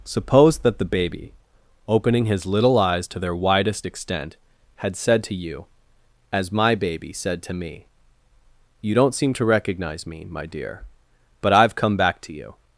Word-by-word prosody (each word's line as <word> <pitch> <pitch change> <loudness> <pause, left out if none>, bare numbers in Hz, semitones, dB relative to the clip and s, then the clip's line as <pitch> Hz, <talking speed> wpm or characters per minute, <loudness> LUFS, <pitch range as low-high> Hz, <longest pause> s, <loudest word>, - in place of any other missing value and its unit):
Suppose 150 +4 +5
that 120 -4 0
the 95 - -1
baby, 90 0 -4 0.5
opening 120 +2 +2
his 100 -5 -2
little 110 +7 +3
eyes 90 -4 +1
to - - -10
their 90 -1 -4
widest 95 +4 +1
extent, - - -8 0.4
had 100 -2 -5
said 115 +3 +2
to 100 - -7
you, 85 -3 -10 0.7
as 95 -2 -2
my 110 +2 +3
baby 85 -6 -6
said 85 -1 -6
to - - -9
me: 85 -3 -11 1.0
"You 105 0 -3
don't 130 +1 +4
seem 140 -2 0
to 120 - -1
recognize 95 -8 -1
me, 80 -1 -14
my - - -10
dear, - - -11 0.6
but - - +2
I've - - +7
come 105 -2 0
back 95 - +1
to - - -14
you." - - -15
100 Hz, 170 wpm, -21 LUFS, 90-115 Hz, 1.0 s, I've